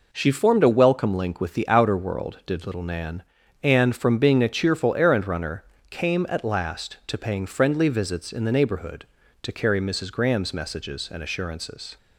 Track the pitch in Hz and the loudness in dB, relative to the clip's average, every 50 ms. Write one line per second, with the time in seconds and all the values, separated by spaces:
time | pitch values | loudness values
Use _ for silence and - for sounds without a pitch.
0 | _ _ _ - - 139 135 - - 220 240 220 165 123 110 123 127 127 131 - | _ _ _ 0 0 0 2 4 4 4 6 6 6 6 6 8 6 6 6 4
1 | - 107 95 92 92 90 85 - 90 85 - 120 - - 110 117 117 104 101 92 | 0 0 0 0 -2 -2 -2 -4 -6 -4 -2 -4 0 4 4 4 6 4 2 0
2 | 90 92 - - - - - - _ - 92 85 - 98 87 90 87 87 85 85 | -2 -4 -4 -4 -6 -8 -10 -12 _ -6 -6 -6 -6 -8 -8 -6 -6 -6 -4 -4
3 | 82 80 82 92 - _ _ _ _ _ _ _ - 143 135 127 123 123 120 - | -4 -6 -8 -10 -12 _ _ _ _ _ _ _ 2 4 4 4 4 2 0 0
4 | - 123 120 113 135 143 135 131 120 110 - - - 165 160 156 - 123 - - | 2 2 2 4 4 4 6 4 2 2 0 0 2 2 2 2 2 0 2 4
5 | 160 175 139 107 92 95 87 85 85 76 82 98 _ - _ _ _ _ - - | 4 4 4 2 0 -2 -4 -4 -4 -6 -8 -10 _ -20 _ _ _ _ -8 -4
6 | - 170 170 175 180 - - - - 113 104 95 87 80 78 - - - - - | -2 -2 0 0 -2 -2 -4 -4 -4 -2 -2 -2 -2 -4 -8 -10 -12 -14 -14 -16
7 | _ - - - - 113 101 95 95 - - - 135 139 147 151 160 156 127 110 | _ -10 -8 -6 -4 -4 -4 -4 -4 -6 0 0 2 2 2 2 0 0 2 -2
8 | 101 90 90 85 - - - - 110 113 120 139 147 107 101 87 - 80 - - | -2 -2 -6 -8 -8 -10 -6 -4 -2 0 2 2 2 0 -2 -8 -8 -12 -12 -14
9 | - _ _ _ _ _ _ _ - - - - - 113 101 95 95 98 95 - | -18 _ _ _ _ _ _ _ -12 -12 -8 -2 0 2 2 2 0 -2 -4 -4
10 | 95 101 - - 117 127 127 104 92 - - 87 76 - - 82 - - 69 67 | -8 -6 -4 -2 0 0 0 0 -2 -4 -6 -8 -8 -8 -10 -10 -10 -10 -10 -10
11 | - - - 82 78 - - - 92 85 82 82 - - - - - - - _ | -10 -10 -10 -10 -10 -8 -8 -8 -6 -8 -8 -10 -12 -14 -14 -16 -16 -18 -18 _
12 | _ _ _ | _ _ _